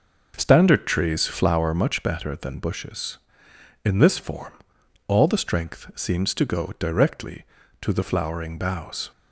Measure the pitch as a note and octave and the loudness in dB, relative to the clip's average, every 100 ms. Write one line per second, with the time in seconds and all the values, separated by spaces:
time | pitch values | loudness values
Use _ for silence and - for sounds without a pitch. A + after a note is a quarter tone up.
0 | _ _ _ - - D#3 F#3 B2 - - | _ _ _ -10 6 6 8 4 2 -2
1 | F2 D#2+ - - F2+ E2 E2 E2 A#2+ - | 0 0 -4 0 2 4 2 0 0 -2
2 | A2 E2 D#2 C#2+ - D2 E2+ - - - | -4 -4 -6 -8 -8 -6 -6 -6 -10 -10
3 | - - _ _ - - - _ G#2 G2 | -12 -12 _ _ -20 -20 -20 _ -2 6
4 | E3 - - D2+ - - _ _ _ _ | 6 4 -6 -8 -10 -16 _ _ _ _
5 | - G2+ D#3 C#3 - F2 E2 - - - | 0 4 4 2 0 -2 -4 -12 -16 -10
6 | - F2 F#2+ - C#3+ F2 E2 - E2+ E2 | -4 -2 -2 -2 -2 -2 -4 -4 -2 2
7 | C#3+ - - - - _ _ _ - F#2+ | 0 0 -12 -14 -18 _ _ _ -2 -2
8 | F#2 F2+ D#2+ E2+ E2 D#2+ F#2 F2+ - - | 0 -2 -2 -6 -8 -4 -4 -4 -8 -12
9 | - _ _ | -12 _ _